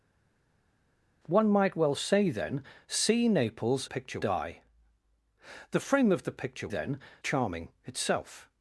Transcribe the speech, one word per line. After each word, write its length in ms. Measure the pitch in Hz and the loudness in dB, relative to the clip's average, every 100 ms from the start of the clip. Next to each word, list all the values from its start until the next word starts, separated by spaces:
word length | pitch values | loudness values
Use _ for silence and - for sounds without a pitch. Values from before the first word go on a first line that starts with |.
| _ _ _ _ _ _ _ _ _ _ _ _ - | _ _ _ _ _ _ _ _ _ _ _ _ 0
One 220 | 185 220 | 2 4
might 280 | 202 196 165 | 4 2 2
well 180 | 151 | 0
say, 360 | 135 - 202 196 | 0 2 2 2
then, 340 | 107 78 139 - - _ | -2 -4 -6 -8 -20 _
"See 400 | - - 233 233 | -2 0 2 4
Naples 600 | 185 110 - 113 135 | 4 2 -2 -2 -2
picture 360 | - 131 - 98 | -2 -10 -8 -4
die." 440 | 107 87 82 - _ _ _ _ _ _ _ _ - - - | -2 -2 -4 -12 _ _ _ _ _ _ _ _ -20 -20 -4
The 80 | 170 | -4
frame 300 | - 277 233 | 0 2 4
of 120 | 165 | 2
the 100 | - | -2
picture 360 | - 127 - 95 | -8 -10 -8 -8
then 340 | 95 80 131 - - | -6 -6 -8 -12 -12
charming, 500 | - 143 113 85 82 _ | -4 -2 -2 -4 -10 _
itself. 680 | - - - 151 - - - _ | -12 -6 -2 -2 -4 -20 -20 _